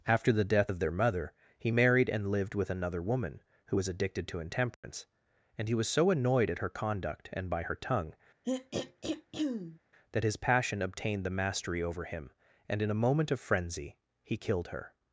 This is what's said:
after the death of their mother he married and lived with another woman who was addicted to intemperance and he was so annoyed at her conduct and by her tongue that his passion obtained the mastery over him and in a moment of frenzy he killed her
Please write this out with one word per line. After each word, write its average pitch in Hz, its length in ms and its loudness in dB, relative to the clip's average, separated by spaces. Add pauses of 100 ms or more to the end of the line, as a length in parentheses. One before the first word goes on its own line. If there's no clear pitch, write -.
after 113 240 4
the 107 120 4
death 101 280 4
of 92 100 -4
their 82 140 2
mother 92 400 0 (240)
he 113 140 -2
married 123 400 6
and 101 220 0
lived 101 220 0
with 98 160 0
another 90 320 -2
woman 92 400 -4 (260)
who 101 100 0
was 95 140 2
addicted 92 400 -2
to 90 120 -6
intemperance - 680 -6 (500)
and 110 120 -4
he 113 60 2
was 110 140 0
so 175 220 4
annoyed 127 400 4
at 87 80 -2
her 95 120 -2
conduct 92 600 -4
and 92 160 -4
by 85 140 -2
her 82 140 -4
tongue 90 380 -2 (2000)
that 107 120 0
his 107 120 0
passion 123 460 0
obtained 98 420 -4
the 92 60 -2
mastery 95 520 -2
over 85 220 -4
him 76 280 -8 (360)
and 104 140 -2
in 107 80 0
a 107 100 0
moment 147 300 2
of 135 100 0
frenzy 85 580 -2 (260)
he 113 120 -2
killed 95 320 -2
her - 260 -10 (180)